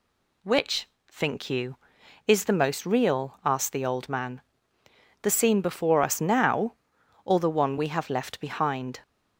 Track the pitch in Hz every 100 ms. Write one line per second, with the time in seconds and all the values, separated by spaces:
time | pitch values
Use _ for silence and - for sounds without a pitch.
0 | _ _ _ _ 185 254 - - - _
1 | _ - 156 139 - 127 123 135 _ _
2 | - - - 208 - 185 135 143 175 233
3 | 226 131 135 - 147 135 - 139 131 127
4 | 123 131 127 127 _ _ _ _ _ _
5 | _ _ 202 - 226 208 180 - 165 156
6 | 143 - 160 247 170 117 226 _ _ _
7 | _ _ - 185 165 156 139 139 151 165
8 | - 131 - - 143 - 151 131 127 123
9 | _ _ _